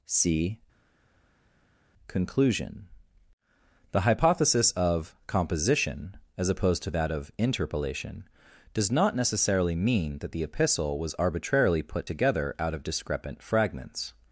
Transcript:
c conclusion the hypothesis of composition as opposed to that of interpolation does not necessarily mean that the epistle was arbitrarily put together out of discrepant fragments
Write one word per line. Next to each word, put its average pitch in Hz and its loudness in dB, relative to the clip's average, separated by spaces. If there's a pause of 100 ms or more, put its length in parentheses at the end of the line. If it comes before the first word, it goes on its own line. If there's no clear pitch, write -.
c 85 2 (1500)
conclusion 98 0 (1040)
the 98 0
hypothesis 120 4
of 85 0 (100)
composition 82 0 (200)
as 90 0
opposed 92 2
to - -4
that 80 0
of 73 -4
interpolation 80 -2 (460)
does 104 0
not 165 2
necessarily 95 0
mean 85 0
that - -6
the 82 -4
epistle 76 -2
was 80 -4
arbitrarily 87 2
put - -6
together 82 0
out 80 -2
of 76 -8
discrepant - -6
fragments - -2 (180)